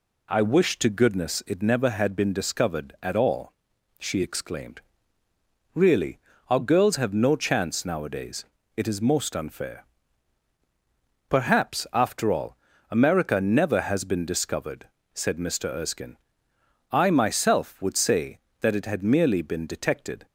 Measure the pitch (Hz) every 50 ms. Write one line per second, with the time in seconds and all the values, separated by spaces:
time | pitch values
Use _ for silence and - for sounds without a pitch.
0 | _ _ _ _ _ - 95 110 107 107 123 175 180 - - _ - 117 101 95
1 | 120 120 101 92 82 76 - - - - 104 87 104 107 120 123 131 123 110 101
2 | 104 101 98 98 101 101 92 95 92 - - - 131 104 82 76 71 69 - _
3 | - 92 92 107 127 113 69 62 - - _ _ _ _ _ _ _ _ _ _
4 | - - - 98 90 - - - - - 85 73 64 60 - - _ _ _ _
5 | _ _ _ _ _ _ _ _ _ _ _ _ _ _ _ 156 185 190 147 104
6 | 80 67 69 _ _ _ _ _ _ - 123 131 127 110 156 180 202 214 - 139
7 | 127 101 101 107 117 135 156 151 - - 143 113 90 80 - - - 90 82 76
8 | 76 73 71 67 64 62 65 - - _ _ _ _ _ _ - 104 113 104 98
9 | 110 123 151 147 - - - 87 78 76 - - 69 64 60 - _ _ _ _
10 | _ _ _ _ _ _ _ _ _ _ _ _ _ _ _ _ _ _ _ _
11 | _ _ _ _ _ _ - 135 127 139 220 - - - - - - - - 117
12 | 123 - - - - 107 90 76 62 57 _ _ _ _ _ _ _ _ 107 113
13 | 127 151 185 190 165 - 110 98 95 98 107 139 180 160 120 92 - - 101 98
14 | 95 92 98 90 85 78 87 - - - 78 78 - 78 67 - - _ _ _
15 | _ _ _ - - 104 87 82 87 85 - - - 85 64 78 80 - - -
16 | 65 60 - _ _ _ _ _ _ _ _ _ _ _ _ _ _ _ - 139
17 | 170 196 175 135 113 110 - - - 220 226 - 78 - - _ 95 95 - -
18 | - - 117 87 71 67 - _ _ _ _ _ - 113 104 104 98 104 104 95
19 | 95 107 127 160 175 139 101 87 80 - 87 82 82 78 82 - - 160 143 -
20 | _ - - - - _